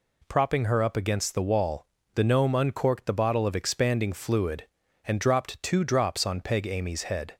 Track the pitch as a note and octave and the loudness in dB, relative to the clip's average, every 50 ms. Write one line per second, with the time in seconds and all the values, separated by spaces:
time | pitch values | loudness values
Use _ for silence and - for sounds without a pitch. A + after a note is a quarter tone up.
0 | _ _ _ _ _ _ - C#3+ C3+ - - C#3 A#2+ G#2+ A#2+ A2+ A2 A2+ - A2+ | _ _ _ _ _ _ 2 2 2 4 2 0 2 2 2 2 2 0 0 -2
1 | F#2+ G#2+ G#2 G2 - - - G2+ F#2 G2 A2 G#2+ F#2+ E2 D2+ D2 _ _ _ _ | 0 0 0 0 -2 -4 -2 -2 0 2 2 2 2 0 -4 -8 _ _ _ _
2 | _ _ _ A2+ A2 A2+ B2 C3 C3+ C3+ B2+ B2+ C3+ C#3 B2+ - - C3 B2+ - | _ _ _ 0 2 4 4 4 2 2 2 0 0 0 -2 0 0 0 0 0
3 | _ - G#2 G2 A2 A2+ A#2 A#2 A2 G#2 F#2 - - - - - B2+ B2 B2 A#2 | _ -4 0 0 0 2 2 2 0 0 -2 -2 -4 -4 -2 0 0 2 2 0
4 | A2 G2+ F2+ - - - A#2 A2 F#2+ E2 D#2 D2 - _ _ _ _ _ _ _ | 0 -2 -4 -6 -2 0 0 0 0 -2 -4 -8 -12 _ _ _ _ _ _ _
5 | _ - G#2+ G#2 - B2+ B2+ C3 - - - - - - F3+ F#3 F3+ C3+ B2+ C3 | _ -4 -4 0 2 2 2 2 0 -6 -12 -10 -4 -2 0 0 0 2 2 2
6 | A#2 F#2 - - - G#2 F#2 F2+ - - A#2 G#2+ G2 G2 F#2+ F#2 F2+ F2 E2 D#2+ | 2 0 -2 -2 -2 -2 -2 -4 -2 -2 -2 0 0 -2 -4 -4 -4 -4 -4 -6
7 | - - G2+ D#2+ D2 - - | -6 -4 -6 -6 -6 -8 -12